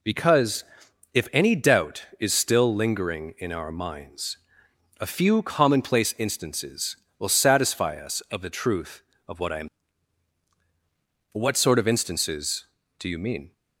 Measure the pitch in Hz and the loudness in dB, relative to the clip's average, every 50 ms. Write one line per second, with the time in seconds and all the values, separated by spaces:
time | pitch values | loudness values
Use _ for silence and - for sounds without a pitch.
0 | _ - - - - 170 165 143 120 107 - - - _ - - - _ _ _ | _ -4 -4 0 4 4 4 6 4 2 -4 -8 -10 _ -20 -20 -20 _ _ _
1 | - _ _ 123 113 - - 139 185 226 226 151 - 143 127 98 80 - - - | -20 _ _ 0 0 2 2 4 4 4 2 4 6 6 6 6 4 -2 -10 -16
2 | - - - _ 110 101 - - - - 117 117 123 120 107 101 110 113 110 98 | -16 -18 -8 _ -2 0 0 0 2 4 4 4 4 4 2 0 0 0 0 -2
3 | 92 85 82 78 78 80 82 - 92 87 85 82 80 78 80 85 87 85 76 73 | -2 -4 -4 -6 -8 -12 -12 -10 -8 -6 -6 -6 -6 -6 -6 -6 -6 -6 -8 -10
4 | 71 - - - - - - _ _ _ _ _ _ _ _ _ _ _ _ _ | -14 -16 -12 -10 -10 -10 -10 _ _ _ _ _ _ _ _ _ _ _ _ _
5 | 107 - - - 175 196 220 220 - - - - 147 139 143 135 123 - 127 117 | -8 -8 -2 0 2 2 2 2 0 -4 0 2 4 4 4 2 2 2 0 2
6 | 110 - - - 113 104 - - 90 78 71 - - 69 65 - - - - _ | 2 0 -2 -4 -6 -6 -4 -8 -10 -10 -8 -10 -10 -10 -10 -8 -8 -10 -10 _
7 | _ _ _ _ 101 98 - - - 139 135 139 131 - - - 95 80 76 76 | _ _ _ _ -4 0 0 4 6 6 6 6 4 0 0 -2 -4 -4 -4 -8
8 | 73 73 - - - _ - 95 92 90 - - - 127 104 87 76 - - - | -10 -8 -10 -10 -8 _ -10 -8 -8 -10 -10 -4 -2 -2 -2 -2 -4 -10 -18 -20
9 | _ _ _ _ _ - 85 82 90 87 78 78 78 78 _ _ _ _ _ _ | _ _ _ _ _ -16 -8 -6 -6 -6 -4 -6 -8 -12 _ _ _ _ _ _
10 | _ _ _ _ _ _ _ _ _ _ _ _ _ _ _ _ _ _ _ _ | _ _ _ _ _ _ _ _ _ _ _ _ _ _ _ _ _ _ _ _
11 | _ _ _ _ _ _ _ 107 113 131 139 - - 143 123 120 101 110 117 110 | _ _ _ _ _ _ _ -2 -2 0 0 2 4 4 4 4 4 2 0 0
12 | - - 85 80 - - 80 73 71 - - - - _ _ _ _ _ _ _ | -2 -4 -4 -4 -4 -4 -6 -6 -6 -6 -6 -8 -10 _ _ _ _ _ _ _
13 | - 90 87 80 92 120 117 71 69 - _ _ _ _ _ _ | -8 -6 -6 -4 -4 -6 -6 -6 -10 -16 _ _ _ _ _ _